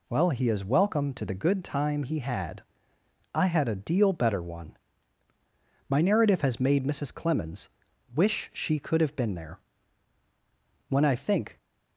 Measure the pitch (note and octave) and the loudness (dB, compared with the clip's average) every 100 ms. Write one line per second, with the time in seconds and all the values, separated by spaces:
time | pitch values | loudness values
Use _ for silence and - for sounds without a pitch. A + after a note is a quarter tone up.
0 | _ B2+ F3 A#2+ B2 G#2 F#2+ C3+ G3 D3+ | _ 0 2 2 0 0 2 2 2 0
1 | C#3+ B2+ G2 G2 D#3+ G3 - C#3+ D3 D3 | -2 -4 -6 -2 0 -2 -4 -2 -2 -2
2 | C3+ D#3 B2+ A2 F2 G#2 - _ _ _ | -2 -4 -2 -4 -4 -8 -18 _ _ _
3 | _ _ _ D3+ F3+ D#3+ C3 G2+ - F3+ | _ _ _ 0 2 2 0 -2 -2 2
4 | G3+ F3+ A#2 G2 E2+ E2+ E2+ - _ _ | 2 4 0 0 -4 -8 -12 -16 _ _
5 | _ _ _ _ _ _ _ _ _ C#3 | _ _ _ _ _ _ _ _ _ 2
6 | F3+ G#3+ A3 F#3+ C3+ B2 C3 C#3+ C3 C#3+ | 4 4 4 4 0 2 2 2 0 -2
7 | C#3 - E3 C#3+ D#2+ F2+ - _ _ _ | -4 -4 0 0 -2 -8 -12 _ _ _
8 | _ A#2+ G#3 - - - - D3+ - E3 | _ 0 2 0 -8 -10 -2 -2 0 0
9 | D3+ - A2+ F2+ D#2+ F2 _ _ _ _ | 0 0 -2 -2 -8 -14 _ _ _ _
10 | _ _ _ _ _ _ _ _ _ C3+ | _ _ _ _ _ _ _ _ _ 0
11 | D3+ C3 - F#3+ G#2 - _ _ _ | 2 0 0 -2 -2 -16 _ _ _